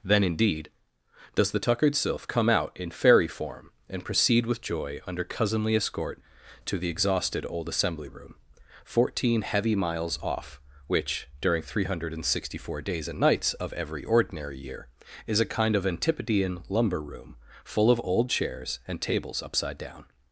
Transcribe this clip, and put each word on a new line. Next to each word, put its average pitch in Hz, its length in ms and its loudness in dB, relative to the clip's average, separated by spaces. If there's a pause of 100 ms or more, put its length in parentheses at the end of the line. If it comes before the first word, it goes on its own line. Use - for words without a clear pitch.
Then, 104 200 6
indeed, 85 460 0 (680)
does - 160 2
the 104 80 0
tuckered 143 360 2
sylph - 320 -4
come 113 220 2
out 87 260 2
in 87 160 -6
fairy 117 360 8
form 71 440 -10 (180)
and 90 140 -6
proceed 117 420 4
with 113 160 -2
joy 73 440 -4
under 90 180 -4
cousinly 110 520 0
escort - 460 -2 (440)
to - 120 -2
the 87 120 0
exhausted 90 580 0
old 82 220 -4
assembly 78 400 -2
room, - 260 -16 (480)
fourteen 117 600 2
heavy 104 320 0
miles 85 460 0
off, - 380 -6 (280)
which, - 420 -2 (100)
during 85 220 2
three 98 240 -2
hundred 82 280 -4
and 82 120 -6
sixty - 320 -2
four 76 240 -6
days 82 260 -2
and 78 120 -6
nights 147 360 2
of - 180 -6
every 78 300 -6
ordinary 78 560 0
year, 64 280 -10 (400)
is 104 120 0
a 113 60 4
kind 110 300 0
of 95 100 0
antipodean 95 840 0
lumber 95 340 2
room 65 340 -12 (280)
full 107 280 4
of 120 120 4
old 113 280 2
chairs - 580 -4
and 87 140 -4
tables - 420 -2
upside 73 360 -4
down. 69 280 -12 (260)